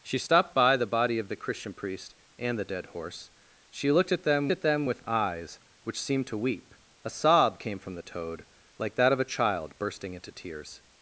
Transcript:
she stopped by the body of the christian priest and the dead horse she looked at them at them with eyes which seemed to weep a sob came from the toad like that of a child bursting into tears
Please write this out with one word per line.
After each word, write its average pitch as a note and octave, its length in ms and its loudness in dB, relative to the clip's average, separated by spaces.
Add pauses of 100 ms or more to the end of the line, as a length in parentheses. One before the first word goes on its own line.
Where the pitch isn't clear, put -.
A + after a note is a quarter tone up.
she - 160 -4
stopped E3 380 2
by C3 220 6
the A#2+ 100 0
body A#2 320 2
of G2+ 100 -6
the G#2 60 -4
christian - 380 -6
priest - 420 -8 (240)
and A#2+ 180 -2
the G2+ 80 -2
dead F#2 220 -6
horse - 420 -12 (400)
she - 220 -2
looked F3+ 200 4
at - 120 -2
them C#3+ 260 2
at - 120 -2
them D3 260 2
with B2 220 -2
eyes F#2 500 -2 (260)
which - 160 -6
seemed C3+ 280 -2
to A2 100 -6
weep A2 380 -4 (280)
a - 60 -6
sob D3 480 4
came G2+ 220 -6
from F#2 160 -10
the E2+ 80 -10
toad E2 420 -8 (320)
like A2 160 -4
that C3 180 6
of C3 80 2
a C3 60 2
child F#2+ 540 -2
bursting G2 340 -6
into F2+ 180 -14
tears - 520 -12 (180)